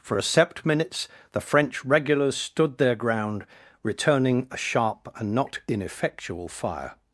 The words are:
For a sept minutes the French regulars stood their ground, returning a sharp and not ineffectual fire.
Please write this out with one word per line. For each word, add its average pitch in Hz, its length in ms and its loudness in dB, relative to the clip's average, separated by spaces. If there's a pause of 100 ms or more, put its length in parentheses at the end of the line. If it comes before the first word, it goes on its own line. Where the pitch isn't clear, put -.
For - 160 -2
a 98 60 2
sept - 420 2
minutes 156 440 0 (240)
the - 100 -4
French - 420 2
regulars 139 520 2
stood 151 420 0
their 123 180 4
ground, 107 500 -2 (360)
returning 131 680 2
a - 60 -12
sharp - 600 -2
and 104 180 -4
not 135 340 -2
ineffectual 90 800 -6
fire. 73 460 -8 (200)